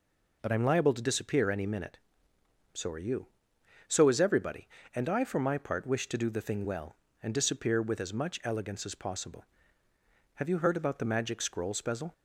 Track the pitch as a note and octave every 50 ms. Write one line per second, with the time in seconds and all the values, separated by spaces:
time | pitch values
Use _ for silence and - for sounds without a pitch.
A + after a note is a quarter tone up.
0 | _ _ _ _ _ _ _ _ - A2 A2+ A2 A#2 C3 D#3 F3 D3+ C#3+ B2 A#2+
1 | A#2 C3 - - - - - C#3+ G#2+ G2 G2+ G2+ G2 G2+ G#2+ G2+ D#2+ - - -
2 | _ _ _ _ _ _ _ _ _ _ _ _ _ _ _ - - F2+ D#2+ D#2+
3 | F2 A2 C3 - - _ _ _ _ _ _ _ _ _ - - - _ - -
4 | D#3 C#3 B2 A#2+ F3 G3+ G3 A#2+ F#2+ E2 D2 - - _ - - - - - B2
5 | B2 D3 F#3+ A#3+ C4 - - D#3+ C3 C3+ C#3+ C#3+ - - F2 F2 - B2+ C3+ C3
6 | - - - A#2+ A#2 A#2 A2 A2 - - G#2+ G#2 G2+ G2 F#2+ E2+ D#2 D#2 - _
7 | _ _ _ _ - A2+ A2 C#3+ C3+ - C#3 - - A#2+ A2+ A2+ A2+ A2 A2 -
8 | G2 F2 G2+ A2+ C#3+ F3 - - - A#2+ A2 A2 G2 G#2 G2+ - - G2+ - _
9 | - G2+ F#2 - - F2+ E2+ - - _ _ _ _ _ _ _ _ _ _ _
10 | _ _ _ _ _ _ _ - C#3 D#3 F#3 E3+ D#3+ E3+ F3 F#3 D#3+ C#3+ C#3 -
11 | C3 A2+ A2 A2+ A#2 A#2 A#2 - - - - F2 F2 F#2+ G#2 - - B2 A#2+ A2+
12 | D3 E3+ - _